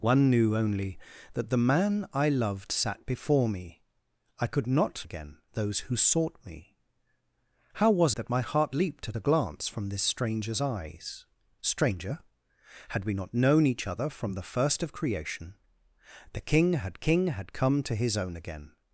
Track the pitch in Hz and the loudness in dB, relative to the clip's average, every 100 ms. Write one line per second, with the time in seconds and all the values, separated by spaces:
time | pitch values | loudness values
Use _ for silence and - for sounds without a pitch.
0 | 110 135 135 120 110 107 110 98 98 - | 4 6 6 6 4 4 0 0 -4 -8
1 | - - - - 110 123 123 147 202 208 | -16 -20 -8 -6 0 2 4 4 2 0
2 | 196 135 151 139 110 98 - - 113 101 | -2 -2 0 2 0 -4 -6 -4 -4 -6
3 | - 123 - 147 117 95 87 - _ _ | -6 -6 2 2 2 -2 -8 -18 _ _
4 | _ _ _ - 117 139 117 135 202 - | _ _ _ -6 -2 -2 2 2 2 -4
5 | - 82 76 - _ - 104 101 - 120 | -10 -10 -12 -16 _ -4 -2 -4 -4 0
6 | - 165 160 - - 76 - _ _ _ | 2 0 -2 -6 -16 -16 -18 _ _ _
7 | _ _ _ _ _ _ _ - 220 190 | _ _ _ _ _ _ _ 2 4 6
8 | 160 - 107 123 120 151 151 139 185 - | 4 2 -2 -2 0 0 0 0 -2 -2
9 | - 110 135 160 98 76 - - 101 101 | -8 -2 2 2 0 -6 -8 -6 -6 -2
10 | - - 120 110 107 110 139 110 80 - | -4 -2 -2 -2 -4 -2 -2 -4 -8 -12
11 | - - _ _ _ _ - - 143 90 | -14 -14 _ _ _ _ -6 0 0 0
12 | 90 156 _ _ _ _ - - - 107 | -6 -8 _ _ _ _ -20 -20 -8 -4
13 | 95 98 90 117 131 151 147 117 - 90 | -2 -2 -2 2 6 6 4 2 -4 -4
14 | 143 - 107 92 - 123 143 - 165 - | -4 -4 -6 -6 -6 -2 0 0 -4 -4
15 | 143 90 78 - 87 - _ _ _ _ | -2 -2 -6 -10 -12 -16 _ _ _ _
16 | - - - - - 151 175 160 92 - | -20 -20 -10 -10 2 4 4 0 -4 -4
17 | - 170 185 101 95 - 131 143 139 107 | 0 2 0 -4 -8 -2 2 2 0 -2
18 | 120 104 95 82 82 78 73 _ _ | 0 0 -4 -6 -10 -10 -14 _ _